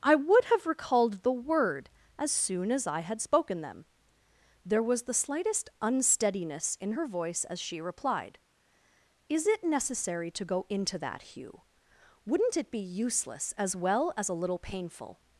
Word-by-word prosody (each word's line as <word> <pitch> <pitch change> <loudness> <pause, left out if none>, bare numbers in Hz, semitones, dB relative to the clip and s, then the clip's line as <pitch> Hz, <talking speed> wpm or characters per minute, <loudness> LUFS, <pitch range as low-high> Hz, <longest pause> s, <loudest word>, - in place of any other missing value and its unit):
I 295 +3 +8
would 395 - +6
have 460 -6 +3
recalled 240 - +2
the 250 - +4
word 315 - 0 0.3
as 295 0 -1
soon 190 +3 +1
as 260 -1 0
I 155 +2 -2
had 220 +6 -5
spoken 260 - +1
them. 145 - -12 0.8
There 215 +4 +2
was 240 0 +1
the 250 +1 -6
slightest 360 - +1
unsteadiness 205 - +2
in 200 +3 -3
her 330 +10 -2
voice 170 - -3
as 175 +1 -8
she 170 -1 -6
replied: 180 - -4 0.9
"Is 315 +2 0
it 430 -3 +3
necessary 235 - -1
to 200 - -5
go 185 0 -3
into 195 -2 -2
that, - - -7
Hugh? - - -16 0.6
Wouldn't 450 +6 +2
it 320 - -2
be 230 - -5
useless 215 +5 -2
as 195 -3 -1
well 205 - +1
as 210 -2 -1
a 185 - -3
little 180 +1 -3
painful? 180 -2 -11
225 Hz, 165 wpm, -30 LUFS, 180-295 Hz, 0.9 s, I